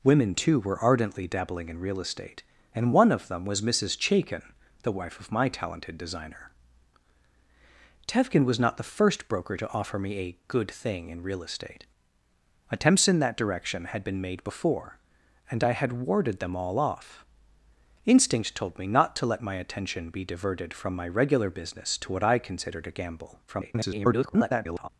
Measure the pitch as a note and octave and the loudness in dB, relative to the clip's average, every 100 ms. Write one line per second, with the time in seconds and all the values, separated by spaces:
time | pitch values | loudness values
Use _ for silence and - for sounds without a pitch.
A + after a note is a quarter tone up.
0 | C3 D3 G#2+ F2 - D3 G2 F#2 A#2 B2+ | 8 6 4 2 2 2 0 2 4 4
1 | G#2+ F#2+ F2+ F#2+ F2+ F2 E2 E2 F#2+ F#2+ | 2 -4 -6 -4 -4 -6 -8 -6 -4 -4
2 | F2 - F#2 - _ _ _ A2+ A#2+ D3 | -6 -8 -12 -16 _ _ _ 0 4 6
3 | A3+ A2+ - F2 F#2+ G2+ A2 A#2+ G2 - | 6 4 -2 -6 -4 -2 0 0 -2 -4
4 | - G3 - E2+ - _ _ _ - F#2+ | 2 2 2 -8 -12 _ _ _ -4 -4
5 | E2+ - - A2 C3 - F2 E2+ - E2 | -8 -12 -4 0 0 0 -8 -8 -12 -12
6 | F2 E2+ D2+ - - _ _ _ _ _ | -10 -10 -10 -16 -20 _ _ _ _ _
7 | _ _ _ _ _ _ _ - - _ | _ _ _ _ _ _ _ -20 -20 _
8 | - A#3 C4+ E3 B2+ A2+ A#2+ - - - | -2 0 4 4 4 4 2 0 -12 4
9 | G#3 - - G2 - F#2+ A2 G#2+ G2+ G2+ | 4 4 -4 -6 -4 -6 -4 -4 -4 -4
10 | G2 G2+ F2+ - _ B2 G2+ - A#2+ F#2 | -4 -4 -6 -10 _ -2 -2 -6 -6 -6
11 | E2+ E2 F#2 F#2+ E2 - - - - _ | -8 -8 -6 -6 -8 -10 -12 -16 -20 _
12 | _ _ _ _ _ _ _ A2+ D3 F#3+ | _ _ _ _ _ _ _ 2 4 6
13 | - F3 C3 - G#2+ F2 - F#2 F2 G#2+ | 6 4 2 0 -2 -2 -6 -8 -6 -6
14 | G2+ F#2+ F#2 F#2 - - E3+ G#2+ - - | -4 -4 -6 -8 -10 -2 0 0 -6 -20
15 | _ _ _ _ _ A#2 A#2 A#2+ C3 B2 | _ _ _ _ _ 0 0 0 -2 -4
16 | B2+ G3+ C#3 F#2 F2+ F2+ F2+ G#2 C#3+ - | 0 0 0 -2 -4 -4 -2 0 0 -2
17 | - - - _ _ _ _ _ _ _ | -12 -20 -20 _ _ _ _ _ _ _
18 | - B3+ - B2 G#2 - F#2+ - F#2+ A#2+ | 6 8 8 2 0 -6 -6 -6 2 2
19 | E3+ - B2+ G#2+ G#2 F#2+ F2+ - F#2+ F#2 | 2 0 -2 -2 -2 -6 -6 -6 -6 -6
20 | E2 F#2 F#2 F2 G2 F2+ E2+ - G2 F2+ | -8 -8 -8 -4 -2 -2 -6 -6 -4 -4
21 | F2 F#2+ C#3 C#3 G2+ F2+ D#2+ - - - | -2 0 2 2 2 -4 -12 -10 -8 -6
22 | - F#2 G#2 A#2+ - F2+ - E2+ E2 - | -4 2 4 4 2 -8 -6 -8 -8 -8
23 | F2 E2 - - _ G2+ - A2+ G#2 G2+ | -8 -8 -14 -16 _ -8 -4 -4 -2 -2
24 | G#2 A2+ C3 G3+ - A#2+ G2 E2+ - | -2 0 2 2 2 0 -2 -8 -10